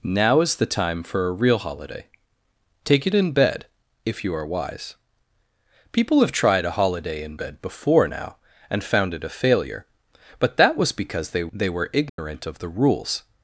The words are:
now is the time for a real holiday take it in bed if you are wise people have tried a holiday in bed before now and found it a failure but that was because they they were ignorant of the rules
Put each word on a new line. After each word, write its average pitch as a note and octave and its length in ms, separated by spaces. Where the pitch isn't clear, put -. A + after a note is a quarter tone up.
now G#2+ 380
is E3+ 140
the A#2 100
time E2+ 380
for F#2 240
a F2+ 60
real A2+ 260
holiday D2 480
take C#3 200
it F#3+ 80
in F#3+ 200
bed C3 340
if - 180
you F#2 100
are D#2 140
wise - 480
people C4+ 300
have - 100
tried F#2+ 340
a F2 140
holiday F2 420
in D2+ 140
bed D2 300
before D3 440
now - 320
and G2+ 140
found F#2+ 320
it D#2 80
a D#2+ 60
failure D#2+ 580
but - 160
that B3+ 200
was G3+ 140
because - 400
they F2 220
they G2 160
were E2+ 240
ignorant D#2+ 520
of D#2 140
the F2+ 100
rules G2 540